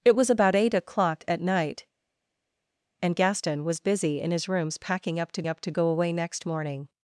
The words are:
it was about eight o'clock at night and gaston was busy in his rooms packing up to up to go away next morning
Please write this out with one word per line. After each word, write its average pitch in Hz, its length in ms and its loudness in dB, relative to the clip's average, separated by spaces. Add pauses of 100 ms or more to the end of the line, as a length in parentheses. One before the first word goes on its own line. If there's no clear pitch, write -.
it 240 120 6
was 254 160 4
about 202 240 4
eight 220 180 4
o'clock 180 540 0
at 170 120 -2
night 175 460 -2 (1160)
and 175 140 0
gaston 180 480 0
was 165 160 -2
busy 170 420 -2
in 165 80 -2
his 170 180 -2
rooms 170 300 -2
packing 180 400 -4
up 170 140 -6
to 180 140 -8
up 160 140 -4
to 170 100 -8
go 165 160 0
away 170 260 0
next 170 320 -4
morning 147 460 -6 (200)